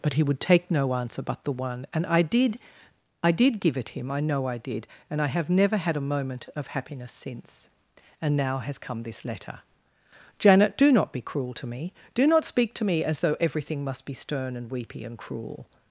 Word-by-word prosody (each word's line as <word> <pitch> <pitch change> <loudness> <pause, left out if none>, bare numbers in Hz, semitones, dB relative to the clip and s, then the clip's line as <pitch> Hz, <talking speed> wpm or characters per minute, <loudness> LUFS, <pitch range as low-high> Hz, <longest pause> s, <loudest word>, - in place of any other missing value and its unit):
But 150 -3 0
he 155 +4 +4
would 145 -2 0
take 180 0 +5
no 135 -5 +2
answer 125 -2 -4
but - - -6
the 145 - -2
one; 130 -1 -5
and 160 +1 0
I 170 -1 +4
did 235 +6 +2 0.6
I 170 - +6
did 240 +6 +4
give 165 -8 +1
it 125 - -4
him. 125 - -7
I 140 - -2
know 145 -3 0
I 125 -1 -3
did; 115 -2 -7 0.2
and 150 0 -2
I 150 - +2
have 155 +3 -2
never 195 +4 +4
had 165 -4 -1
a 150 - -2
moment 140 -3 -4
of 145 -3 -6
happiness 130 -2 -8
since. 125 -3 -12 0.5
And 150 -2 +1
now 135 -2 0
has 140 +1 -6
come 120 -3 -8
this 115 -1 -10
letter. - - -8 0.8
Janet, 200 0 +7
do 280 +1 +7
not 230 - +4
be 125 - -5
cruel 125 0 -5
to 130 - -7
me. 135 +10 -7 0.2
Do 255 - +5
not 320 +1 +6
speak 240 -2 +1
to 220 - 0
me 170 -5 +2
as 155 -2 -1
though 160 -3 +1
everything 155 -3 -2
must 135 -1 -6
be 140 - -7
stern 130 -1 -4
and 120 0 -9
weepy 120 -3 -7
and 120 +1 -10
cruel." - - -10
145 Hz, 225 wpm, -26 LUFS, 130-170 Hz, 0.8 s, Janet